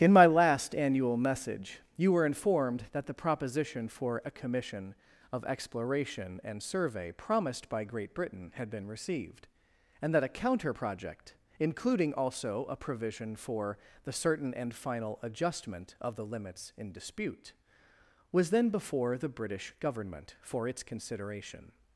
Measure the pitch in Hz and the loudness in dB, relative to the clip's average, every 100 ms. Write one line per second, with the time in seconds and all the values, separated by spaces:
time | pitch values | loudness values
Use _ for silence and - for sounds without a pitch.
0 | 170 196 170 160 170 139 - - 143 135 | 12 12 12 10 6 4 0 0 2 4
1 | 123 120 131 131 - 104 95 - - - | 4 4 2 0 -4 -6 -8 -14 -14 2
2 | 185 175 151 143 208 170 131 120 107 143 | 4 6 4 2 2 2 2 -2 -4 -8
3 | - 135 170 151 135 135 143 127 113 - | -6 -2 0 0 0 0 -2 -4 -6 -4
4 | 127 117 - - 127 123 - 104 95 92 | -2 -2 -4 -8 -2 -2 -4 -8 -10 -14
5 | _ - - 127 - 131 - 120 120 139 | _ -20 -8 -6 -4 -6 -4 -4 0 0
6 | 135 - 92 92 107 107 - 190 165 110 | -2 -6 -8 -8 -8 -8 -4 -2 0 -2
7 | 85 - - 220 160 123 - 113 104 117 | -6 -8 0 0 0 -4 -4 -4 -4 -6
8 | 101 - 175 - 90 - 113 107 101 110 | -6 -6 -6 -8 -12 -10 -8 -8 -8 -8
9 | - 165 87 - - _ _ _ _ _ | -4 -4 -6 -14 -20 _ _ _ _ _
10 | 151 160 131 - 240 254 151 113 110 92 | 2 2 2 -2 0 0 0 -2 -4 -4
11 | 90 76 - _ _ _ 156 123 247 233 | -10 -12 -20 _ _ _ -2 0 0 2
12 | 156 135 131 - 120 104 139 131 - 120 | 2 0 -2 -2 -4 -4 -4 -8 -6 -4
13 | 113 - 110 110 - 110 104 101 - - | -6 -6 -10 -8 -6 -4 -4 -6 -14 -14
14 | - - 170 156 139 123 120 113 139 120 | -10 -2 0 0 -2 -4 -6 -6 -6 -4
15 | 110 107 117 107 170 - - 90 92 - | -6 -6 -8 -2 -4 -4 -10 -10 -12 -8
16 | 120 117 107 113 98 90 - - 107 87 | -8 -6 -8 -8 -8 -12 -16 -12 -12 -10
17 | - - 202 - - _ _ _ _ _ | -12 -6 -6 -6 -18 _ _ _ _ _
18 | _ _ _ 180 165 220 240 202 - 139 | _ _ _ 2 4 4 4 0 -2 0
19 | 120 127 147 117 107 98 - - 151 117 | 0 0 -4 -4 -6 -6 -8 -4 -4 -2
20 | 101 78 - - - 131 117 127 - 113 | -8 -10 -14 -20 -6 -2 -2 -4 -10 -10
21 | - 110 101 104 - - - _ _ | -8 -8 -6 -8 -12 -16 -18 _ _